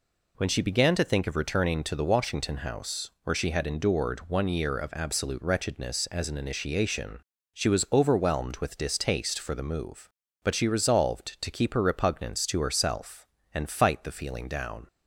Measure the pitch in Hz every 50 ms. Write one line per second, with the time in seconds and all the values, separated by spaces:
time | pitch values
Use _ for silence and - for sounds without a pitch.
0 | _ _ _ _ _ _ _ - 95 92 - - 95 98 95 120 127 156 180 180
1 | 165 - - 98 90 87 76 78 76 - - 95 92 85 82 80 73 - - 71
2 | 76 80 107 123 123 - - 69 - - 76 65 - 67 57 52 - - - -
3 | - - _ _ _ 87 82 - - 87 78 85 78 78 76 78 92 101 92 80
4 | 67 62 60 60 78 85 90 95 101 92 87 85 78 71 67 58 - - - -
5 | 82 76 - - - 69 67 62 - 85 92 90 - - 71 - 65 62 62 -
6 | - - - 87 80 80 76 71 67 69 67 - - 73 73 95 110 107 - -
7 | 55 50 52 - _ _ _ _ _ _ _ - - 110 101 95 - _ - 135
8 | 147 143 131 95 90 87 80 65 64 64 62 - 76 - - - 76 69 - -
9 | - - 92 71 60 - - - - - 73 64 67 73 80 78 64 - - -
10 | - _ _ _ _ _ _ _ _ 101 - - 113 110 110 110 - - 120 101
11 | 76 62 60 - - - - _ - - - - 120 110 - 127 98 90 - -
12 | - 92 78 - - 58 - - - - - 87 73 64 - - - 80 57 52
13 | - - - - - _ _ _ _ _ _ 78 76 - - - 123 95 76 -
14 | - 73 - - - 69 64 60 62 64 - 71 62 57 53 57 60 _ _ _
15 | _